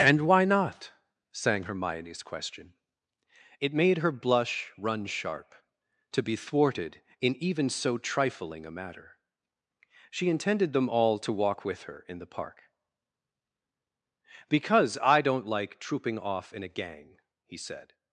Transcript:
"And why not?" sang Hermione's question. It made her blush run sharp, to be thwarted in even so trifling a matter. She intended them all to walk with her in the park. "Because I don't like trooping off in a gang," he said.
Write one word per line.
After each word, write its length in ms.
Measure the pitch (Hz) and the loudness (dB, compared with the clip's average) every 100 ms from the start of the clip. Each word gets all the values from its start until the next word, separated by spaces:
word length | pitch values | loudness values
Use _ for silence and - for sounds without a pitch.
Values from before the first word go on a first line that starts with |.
"And 240 | 135 147 | 6 6
why 200 | 156 185 | 6 6
not?" 480 | 190 202 170 - - _ _ _ _ | 6 4 2 -4 -20 _ _ _ _
sang 320 | - 120 101 | -2 0 0
Hermione's 600 | 90 98 90 82 85 85 | -4 -4 -4 -6 -10 -14
question. 500 | - 80 - - 82 _ _ _ _ _ _ _ - _ | -12 -10 -10 -14 -20 _ _ _ _ _ _ _ -20 _
It 160 | 139 | -2
made 240 | 151 180 175 | 2 4 4
her 140 | 165 | 0
blush 600 | 127 123 123 120 - - - | 0 4 4 4 -6 -10 -6
run 280 | 107 110 101 | -4 -4 -6
sharp, 500 | - 90 76 - - _ _ _ _ _ | -6 -6 -8 -12 -20 _ _ _ _ _
to 100 | - | -4
be 140 | 117 113 | -2 -6
thwarted 640 | - 147 143 117 80 - _ _ | -2 2 2 2 -10 -12 _ _
in 160 | 127 | -2
even 340 | 131 175 156 131 | 0 -2 0 -2
so 300 | - 135 120 | 0 -2 -2
trifling 680 | - - 135 - 82 80 | -2 0 0 -2 -12 -10
a 60 | 80 | -12
matter. 480 | 82 92 85 - - _ _ _ _ _ _ _ _ - | -12 -12 -14 -20 -20 _ _ _ _ _ _ _ _ -14
She 200 | - 180 | -2 0
intended 440 | 160 196 208 175 | 0 0 0 2
them 160 | 135 127 | 2 2
all 300 | 117 113 107 | 4 4 2
to 140 | - | -2
walk 320 | 101 101 101 | 0 0 0
with 180 | 101 90 | -6 -6
her 220 | - 73 - | -10 -16 -14
in 120 | 90 | -12
the 80 | 85 | -10
park. 360 | - 82 - _ _ _ _ _ _ _ _ _ _ _ _ _ _ _ _ _ - _ | -8 -10 -12 _ _ _ _ _ _ _ _ _ _ _ _ _ _ _ _ _ -20 _
"Because 480 | 151 - 220 135 - | 0 4 4 4 2
I 180 | 123 151 | 4 4
don't 260 | 139 131 107 | 4 0 -2
like 340 | 107 101 - | -2 -4 -8
trooping 360 | - 143 120 110 | -6 -4 -2 -4
off 360 | 98 95 - | -4 -4 -6
in 100 | 104 | -12
a 60 | 92 | -8
gang," 500 | 95 90 76 76 _ _ _ | -8 -8 -12 -20 _ _ _
he 120 | _ 87 | _ -14
said. 380 | - 73 64 _ _ | -12 -14 -14 _ _